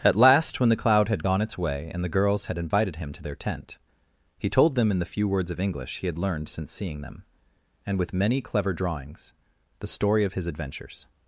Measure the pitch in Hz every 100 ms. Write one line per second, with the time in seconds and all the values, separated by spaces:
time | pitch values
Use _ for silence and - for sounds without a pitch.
0 | 107 95 127 143 160 - 123 113 117 107
1 | 104 95 95 92 107 - 82 71 78 87
2 | 87 95 101 101 - 85 82 101 107 80
3 | 73 71 76 69 107 - - - _ _
4 | _ _ _ _ 98 - 156 127 110 95
5 | 87 - 104 95 87 85 98 76 64 -
6 | 92 80 95 78 76 - 76 - 95 76
7 | 65 - - _ _ _ _ _ - 98
8 | 90 92 104 131 - 107 98 90 90 78
9 | 69 82 - _ _ _ _ _ - -
10 | 101 110 101 - 85 78 71 - - -
11 | - _